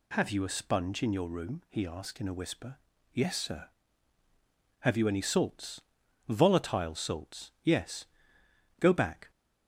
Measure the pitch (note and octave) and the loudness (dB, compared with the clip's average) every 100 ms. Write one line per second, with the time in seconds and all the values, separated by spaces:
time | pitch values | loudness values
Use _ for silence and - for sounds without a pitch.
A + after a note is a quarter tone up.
0 | _ - D#3+ G2+ F#2+ - - G2 F2+ G2+ | _ -2 0 0 -2 -6 0 0 0 0
1 | A#2+ F#2+ F2 E2+ E2+ D#3+ _ A#2 F2+ E2+ | 0 0 -2 -4 -6 -8 _ -4 -4 -6
2 | - - G2 F2+ F2 - B2+ C3+ _ _ | -12 -6 -6 -4 -8 -10 -14 -16 _ _
3 | _ - F3+ - - D#2 - _ _ _ | _ -2 0 -2 -6 -10 -12 _ _ _
4 | _ _ _ _ _ _ _ _ C3 A2+ | _ _ _ _ _ _ _ _ 0 2
5 | G#2+ G2 - F#3 B2 - - - _ _ | 2 2 2 2 0 -4 -14 -16 _ _
6 | _ _ - A2 F3+ F#3 - G2 E2 E2 | _ _ -6 6 6 6 2 -2 -2 -6
7 | - E2 - - - _ - D3 - - | -4 -6 -6 -16 -18 _ 2 2 0 -14
8 | - _ _ _ _ _ _ _ E3+ F3+ | -16 _ _ _ _ _ _ _ 4 6
9 | F#2 D#2 - _ _ _ | 0 -4 -20 _ _ _